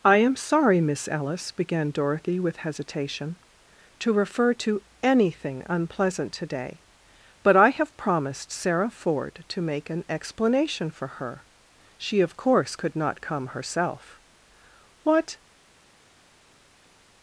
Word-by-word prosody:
"I 195 0 +9
am 245 +5 +5
sorry, 260 - +4
Miss 145 -3 -1
Ellis," 155 +4 -4
began 170 -5 -2
Dorothy 155 +5 -1
with 170 -2 -2
hesitation, 145 0 -6 0.6
"to 230 - +2
refer 210 +4 +3
to 215 -4 -1 0.2
anything 170 - +2
unpleasant 175 +2 -1
today, - - -7 0.6
but 195 -1 +8
I 200 +4 +10
have 305 +2 -2
promised 150 -8 -2
Sarah 185 +4 0
Ford 170 - -4
to 190 - -5
make 150 -2 -4
an 170 +2 -4
explanation 225 - 0
for 160 - -9
her - - -10 0.5
she 210 -4 -1
of 175 -3 +2
course 260 -2 +3
could 165 -2 -5
not 155 -2 -2
come 145 -5 -5
herself." 170 +7 -5 0.8
"What 320 +1 +2
175 Hz, 120 wpm, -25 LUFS, 155-215 Hz, 0.8 s, I